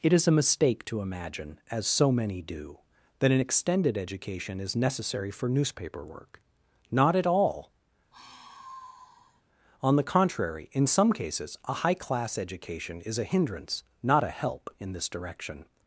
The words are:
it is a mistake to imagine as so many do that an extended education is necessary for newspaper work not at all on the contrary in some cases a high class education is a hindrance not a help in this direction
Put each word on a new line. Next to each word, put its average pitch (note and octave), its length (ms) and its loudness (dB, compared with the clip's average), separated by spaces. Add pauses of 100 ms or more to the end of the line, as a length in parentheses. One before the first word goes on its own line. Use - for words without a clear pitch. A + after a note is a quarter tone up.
it D#3+ 120 4
is E3+ 140 4
a D#3+ 100 8
mistake C#3 480 2
to A2 160 -4
imagine E2+ 580 -8 (100)
as A2+ 160 -4
so C#3 260 4
many G#2+ 300 0
do D2+ 380 -10 (400)
that C3+ 100 6
an C3 100 6
extended C3 600 2
education F#2+ 600 -6
is G2 160 -6
necessary A#2 560 -2
for A#2+ 200 -4
newspaper B2 560 -2
work - 360 -18 (480)
not C#3+ 260 4
at F#3 100 2
all F3 480 0 (2000)
on C3+ 160 4
the C#3+ 140 2
contrary F2 640 2
in C3+ 140 4
some G#3+ 260 4
cases - 540 -6
a C3 80 -2
high E3+ 200 0
class A#2+ 440 -4
education F2 640 -8
is A2 160 -4
a A#2 60 -2
hindrance C3 600 -2 (180)
not C3+ 220 4
a F2 60 -4
help - 480 -6
in F#2+ 140 -8
this E2+ 160 -6
direction F2 580 -10 (200)